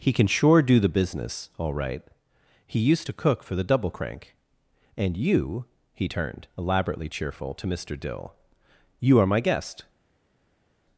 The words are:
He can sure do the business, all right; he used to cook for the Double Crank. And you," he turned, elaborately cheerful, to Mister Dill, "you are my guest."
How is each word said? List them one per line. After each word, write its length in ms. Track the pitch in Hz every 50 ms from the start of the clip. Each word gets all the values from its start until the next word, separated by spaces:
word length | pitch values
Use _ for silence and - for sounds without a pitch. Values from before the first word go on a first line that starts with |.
He 120 | - 135 120
can 120 | - 107
sure 380 | 98 - - - 151 160 165 143
do 160 | 123 127 117
the 100 | 98 92
business, 600 | 78 98 92 90 - 73 58 58 - - - - _ -
all 160 | 85 78 71
right; 260 | 73 69 65 64 67 _ _ _ _ _ _ _ _ _ _ _ _ _
he 140 | _ - 117
used 280 | 110 135 165 165 -
to 60 | -
cook 300 | 104 - - 156 123 -
for 140 | - - 98
the 120 | 87 92 101
Double 220 | 135 127 98 87
Crank. 460 | - - 73 57 58 - - _ _ _ _ _ _ _ _ _ _ _ _ _ _
And 220 | - 101 92 85
you," 480 | 87 120 190 208 113 69 67 87 117 123 _ _ _ _ _ _
he 120 | - 95
turned, 440 | 78 - 87 80 62 - - - _ _
elaborately 500 | - 87 87 92 95 92 95 76 - 80
cheerful, 460 | 78 - - 80 71 - - 71 67 69
to 140 | - -
Mister 280 | 92 87 85 - - 76
Dill, 380 | 67 71 71 57 50 50 - _ _ _ _ _ _ _ _ _ _ _ _ _ _
"you 200 | 123 127 135 117
are 80 | 98
my 120 | 95 101 113
guest." 440 | 120 185 156 78 - - - - - _ _ _ _ _ _ _ _ _ _ _ _ _ _ _ _ _ _ _ _ _ _